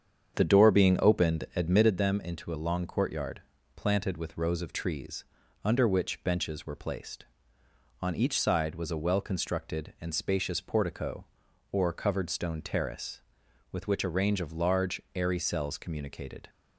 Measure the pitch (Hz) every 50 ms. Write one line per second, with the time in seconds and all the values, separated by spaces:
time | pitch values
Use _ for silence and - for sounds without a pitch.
0 | _ _ _ _ _ _ _ - 92 80 101 98 107 110 92 101 98 92 90 -
1 | - 104 110 - 90 82 82 80 - - - 90 85 80 90 101 110 113 95 87
2 | 101 98 98 104 - 85 85 - - 85 82 76 80 82 87 90 87 - - 104
3 | 98 - - 78 71 67 67 - - _ _ _ _ _ _ - - 104 104 101
4 | - 101 87 80 82 76 - - 82 85 87 85 87 80 - - - 95 78 69
5 | 58 - - - - _ _ _ _ _ _ _ - 104 117 123 123 107 92 92
6 | 85 - - - _ 92 90 90 - - 78 73 - 78 73 - - 87 69 57
7 | - - - _ - _ _ _ _ _ _ _ _ _ _ _ _ _ _ _
8 | 92 92 85 80 117 143 - - - 110 92 82 80 80 73 80 85 78 82 78
9 | 76 87 92 101 - - 95 87 - - 87 80 - - 80 80 78 - - _
10 | 85 82 80 - - - 98 95 - - 87 - - - - 110 98 87 - -
11 | 80 71 - 87 - _ _ _ _ _ _ _ _ _ - 98 92 87 85 -
12 | - 104 90 98 90 - - - 87 85 82 80 76 - - 90 76 62 57 -
13 | - - - - _ _ _ _ _ _ _ _ _ _ - 92 - - 101 -
14 | - 92 80 92 98 104 104 90 87 73 80 82 85 90 95 95 95 92 - -
15 | _ _ _ 90 90 90 90 87 - - - 80 73 71 - - - 87 80 76
16 | 71 69 - - 71 64 - - - - _ _ _ _ _